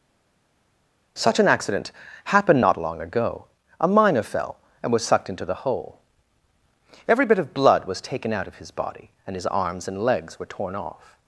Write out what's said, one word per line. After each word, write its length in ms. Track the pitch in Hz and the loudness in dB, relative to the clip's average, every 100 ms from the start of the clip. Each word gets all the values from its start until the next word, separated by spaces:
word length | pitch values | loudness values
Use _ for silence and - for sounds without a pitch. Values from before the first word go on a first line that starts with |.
| _ _ _ _ _ _ _ _ _ _ _ - | _ _ _ _ _ _ _ _ _ _ _ 0
Such 220 | 226 226 | 0 4
an 80 | 190 | 4
accident 440 | 120 - 98 - - - - | 2 0 -4 -6 -16 -20 -18
happened 360 | - 202 202 143 | 0 2 4 6
not 160 | 98 | 6
long 240 | 85 80 82 | 2 -4 -8
ago. 460 | 85 117 113 - - _ _ _ | -6 -2 -2 -6 -16 _ _ _
A 80 | 170 | 2
miner 340 | 208 214 131 | 4 4 2
fell 360 | 101 82 - - _ _ | -2 -6 -6 -12 _ _
and 80 | - | -2
was 100 | 117 | -2
sucked 280 | - 107 - | 2 2 2
into 160 | 92 | -10
the 80 | 87 | -6
hole. 440 | 90 135 101 - - _ _ _ _ _ _ _ _ _ - - | -6 -4 -6 -8 -18 _ _ _ _ _ _ _ _ _ -12 0
Every 180 | 233 | 2
bit 140 | 269 185 | 4 2
of 140 | 147 | 0
blood 320 | 139 135 90 | 4 6 6
was 160 | - 92 | 0 -10
taken 320 | - 131 113 | -8 -6 -4
out 160 | 104 - | -4 -6
of 60 | |
his 140 | - 80 | -12 -14
body 420 | - - - - _ | -8 -8 -10 -20 _
and 80 | - | -12
his 120 | 92 | -6
arms 420 | - 98 92 90 92 | -4 -2 -2 -6 -8
and 160 | 95 | -4
legs 380 | 120 110 - - | -2 -2 -4 -16
were 80 | - | -14
torn 260 | - 95 | -8 -8
off. 420 | 98 80 80 - _ | -8 -10 -14 -20 _